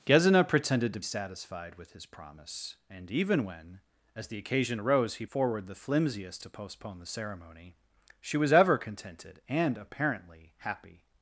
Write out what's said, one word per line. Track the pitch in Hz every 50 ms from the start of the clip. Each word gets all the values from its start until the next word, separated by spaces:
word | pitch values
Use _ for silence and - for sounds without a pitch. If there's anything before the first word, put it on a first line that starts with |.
| _
Gesina | - 135 160 170 190 190 185 175
pretended | - - 143 - - 135 123 120 117 98
to | 107
satisfied | - - - 107 98 92 92 - - - 95 87 85 87 82
with | 85 85 -
his | - 90 -
promise, | _ - - 80 73 76 80 76 - - - - - - _ _ _
and | 98 92 92 85
even | 104 147 196 190 208 147 107
when, | 92 87 80 80 85 90 95 _ _ _ _ _ _ _
as | 113 104 -
the | 117 104
occasion | 101 - 123 135 123 110 123
arose, | 107 101 127 139 135 120 107 -
he | - 113
forward | - - 135 131 123 113 107 95
the | 95 98
flimsiest | - - - 143 151 165 147 113 101 92 90 - -
to | - -
postpone | - - 104 95 - _ - 110 95 87
the | 87
ceremony, | - - 117 107 107 101 87 85 82 82 82 85 90 - _ _ _ _ _ _ _ - _
she | - - -
was | 147 151 143
ever | 147 170 190 185 151 -
contented | - 110 104 - - 101 82 - - 87 82 - _ -
and | 127 160 170 143 117
apparently | 104 104 _ - - 147 151 120 95 87 87 82 80 80 82 _ _
happy. | - 110 101 - - 95 87 82 _ _ _ _